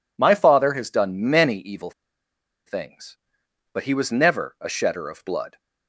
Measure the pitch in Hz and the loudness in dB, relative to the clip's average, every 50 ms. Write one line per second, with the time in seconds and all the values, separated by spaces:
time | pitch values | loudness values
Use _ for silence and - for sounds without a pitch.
0 | _ _ _ - 127 160 202 196 - 165 143 135 135 143 139 135 110 - - 117 | _ _ _ 2 4 4 4 6 6 6 6 6 4 0 -2 -4 -8 -4 -2 -2
1 | 101 95 92 95 107 127 151 165 165 139 107 95 - 101 101 92 90 87 - _ | 0 0 -2 -4 -2 2 4 4 4 2 0 -6 -10 -14 -14 -12 -12 -14 -16 _
2 | _ _ _ _ _ _ _ _ _ _ _ _ _ _ - 95 78 62 _ _ | _ _ _ _ _ _ _ _ _ _ _ _ _ _ -8 -8 -8 -10 _ _
3 | - - - _ _ _ _ _ _ _ _ _ _ _ _ 98 - 131 139 135 | -20 -20 -20 _ _ _ _ _ _ _ _ _ _ _ _ -8 -4 -4 -2 -2
4 | 131 - 113 123 156 175 156 107 73 65 _ _ 82 87 - - 113 90 82 90 | -2 -2 0 2 2 2 2 0 -8 -10 _ _ -12 -10 -6 -2 -4 -4 -4 -4
5 | 78 73 76 - _ 92 90 76 60 - _ _ _ _ _ _ _ | -10 -12 -14 -12 _ -6 -6 -6 -6 -10 _ _ _ _ _ _ _